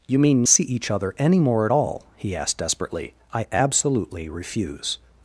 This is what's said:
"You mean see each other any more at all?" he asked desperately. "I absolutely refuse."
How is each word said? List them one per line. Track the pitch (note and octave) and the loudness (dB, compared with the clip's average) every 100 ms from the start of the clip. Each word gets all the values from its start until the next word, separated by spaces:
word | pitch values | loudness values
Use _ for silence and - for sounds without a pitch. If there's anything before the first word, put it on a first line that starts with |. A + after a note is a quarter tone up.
| - | 0
"You | C3+ | 2
mean | D3 C3 A#2+ | 4 4 4
see | - | 2
each | D#3+ A#2+ - | 2 -4 -2
other | G#2 F#2 - | -2 -2 0
any | D3 F#3 | 2 4
more | C#3 A2+ G#2+ | 4 4 2
at | |
all?" | C#3+ A2+ - - _ | 2 0 -6 -12 _
he | G#2 E2+ | -6 -4
asked | C#2+ - | -6 -4
desperately. | E2 - - E2 - _ _ | -4 -4 -6 -6 -8 _ _
"I | A#2 A2 | -6 -2
absolutely | - C#3 - D3 B2+ E2+ F2 D#2+ | 0 2 0 0 0 -2 -8 -10
refuse." | E2 F2 A2+ E2+ C#2+ - - _ _ | -10 -6 -6 -6 -6 -8 -10 _ _